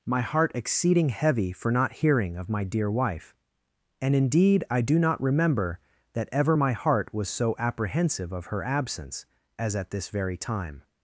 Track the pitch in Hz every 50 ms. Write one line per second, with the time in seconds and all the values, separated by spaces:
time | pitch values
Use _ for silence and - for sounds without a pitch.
0 | _ 123 123 123 120 - - 156 160 160 - 123 - - - - - 175 175 170
1 | 165 143 110 - 156 156 139 117 95 92 92 - - 117 120 123 131 - - -
2 | - 156 143 123 101 87 85 90 90 95 110 104 101 92 104 110 107 104 104 120
3 | 131 110 85 78 - - _ _ _ _ _ _ _ _ _ _ _ _ _ _
4 | 131 135 139 139 135 127 123 165 185 196 196 190 - _ 123 127 117 117 151 170
5 | 165 160 160 - 131 135 135 151 165 170 139 107 95 87 82 - _ _ _ _
6 | _ _ _ 117 110 - - 139 143 151 160 151 139 135 117 - - 160 135 110
7 | 98 - - 107 101 - - - 123 113 110 - 117 120 - - 110 95 90 160
8 | 175 160 - - 117 87 92 90 87 - 107 101 85 117 139 143 131 110 - -
9 | 73 67 - - - _ _ _ _ _ _ - 113 110 98 101 90 _ - 98
10 | - - - 104 95 92 90 - - - 113 101 90 78 73 71 _ _ _ _